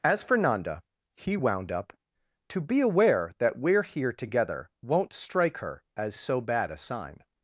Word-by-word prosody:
As 205 Hz, -, +4 dB
for 255 Hz, -, +4 dB
Nanda," 215 Hz, -, +1 dB, 0.3 s
he 195 Hz, +1 st, -2 dB
wound 95 Hz, -, 0 dB
up, -, -, -5 dB, 0.6 s
"to 190 Hz, -, -3 dB
be 255 Hz, -, +2 dB
aware 210 Hz, -, +5 dB
that 120 Hz, -, +2 dB
we're 185 Hz, +9 st, +4 dB
here 145 Hz, -, -3 dB
together 120 Hz, -1 st, -2 dB
won't 165 Hz, +10 st, +1 dB
strike 175 Hz, -3 st, 0 dB
her -, -, -9 dB
as 105 Hz, -1 st, -5 dB
so 130 Hz, -1 st, -1 dB
bad 115 Hz, -6 st, -1 dB
a 80 Hz, -, -10 dB
sign." 75 Hz, -, -8 dB
145 Hz, 170 wpm, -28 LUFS, -, 0.6 s, aware